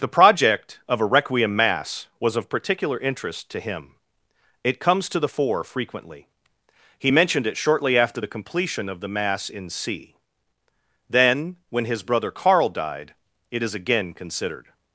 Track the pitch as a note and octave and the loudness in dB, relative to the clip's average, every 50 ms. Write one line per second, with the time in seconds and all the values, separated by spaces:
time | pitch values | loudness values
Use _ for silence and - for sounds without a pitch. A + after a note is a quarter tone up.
0 | - B2 - E3+ F3+ G#3 G#3+ E3 C3+ A2+ G#2 - - - - - _ - B2+ G#2+ | -6 0 6 8 8 8 8 6 2 2 2 0 -4 -18 -20 -20 _ -4 0 0
1 | A2 G2+ A2 D3 C#3+ - C3 B2 A2+ G#2 G2+ G#2+ A2+ G#2+ F#2 D2+ D2+ - - - | 2 4 4 4 4 4 0 2 2 2 4 2 2 2 2 -2 -4 -10 -12 -12
2 | - _ _ _ A#2 A#2 G#2+ A#2 G2+ _ - B2 - - F#3+ - F#3+ D3+ C3 - | -14 _ _ _ -2 -2 -2 -2 -4 _ -6 -6 -2 -2 -2 -2 -2 -4 -4 -2
3 | B2+ C3+ C3 - - F2 E2 - - _ - F#2+ - A2+ G2 E2 C#2+ C2+ _ _ | -4 -4 -4 -4 -8 -8 -8 -10 -14 _ -10 -8 -8 -8 -8 -8 -12 -16 _ _
4 | _ _ _ _ _ _ _ _ _ _ _ _ _ B2 C3 _ - F3 F#3 G3 | _ _ _ _ _ _ _ _ _ _ _ _ _ -4 -4 _ 2 2 2 2
5 | F#3 - - E3+ D3 C3+ - - C#3+ B2 G2+ E2+ E2 - - B2+ A#2 - - G2 | 0 -4 -4 -4 -4 -2 -2 -2 -2 0 -2 -4 -4 -6 -6 -8 -8 -6 -10 -14
6 | - E2 D#2 C#2+ _ _ _ _ _ _ _ _ _ _ _ _ _ _ _ _ | -14 -14 -20 -20 _ _ _ _ _ _ _ _ _ _ _ _ _ _ _ _
7 | - C3+ C3+ D#3 F3+ F3 - D3+ A2+ A2 F#2 - - D3+ D#3 D#3 D3 C3+ B2+ A#2+ | 0 4 4 4 4 4 0 -2 -2 -2 -4 0 0 0 2 2 2 2 4 4
8 | A#2+ A#2 - A#2+ G#2 - - A2+ G2+ - - F3 F#3 E3+ - - G2+ F#2+ F#2+ F2 | 2 2 -2 -8 -8 -8 -10 -12 -12 -6 -6 -6 -4 -4 -6 -6 -6 -8 -8 -8
9 | G2+ G2 G2+ G#2 G#2 G2+ G2 F#2+ - - - G2+ F#2 E2+ - - - B2 G#2 D#2 | -8 -6 -4 -2 -2 -2 -2 -4 -6 -10 -10 -12 -12 -10 -10 -8 -8 -8 -8 -8
10 | - _ _ _ _ _ _ _ _ _ _ _ _ _ _ _ _ _ _ _ | -12 _ _ _ _ _ _ _ _ _ _ _ _ _ _ _ _ _ _ _
11 | _ _ A#2+ B2 B2+ B2 B2+ C#3 D#3 F3+ F3+ _ _ _ A#2 A#2+ A#2+ A#2 A#2+ G#2+ | _ _ 4 4 4 4 4 0 -4 -8 -12 _ _ _ -4 -4 -2 -2 -4 -4
12 | - B2 A#2+ A#2 A2 F#2+ - - - F#3 F#3+ F3 C#3 A2 F2 F2+ D#2 D2+ C#2+ C#2+ | -2 0 0 0 0 -2 -8 0 4 4 4 4 4 0 -2 -4 -6 -6 -6 -10
13 | D2+ D2+ _ _ _ _ _ _ _ _ B2 A#2 A#2 A2 G2+ G2+ F2+ A#2+ A#2+ A2 | -12 -16 _ _ _ _ _ _ _ _ -6 -4 -4 -4 -4 -6 -2 0 0 0
14 | F#2+ E2+ D#2 - F#2 E2+ - - G#2 F2 D#2 C2 A#1 _ _ _ _ _ | 0 -4 -8 -12 -12 -10 -8 -6 -6 -6 -8 -10 -16 _ _ _ _ _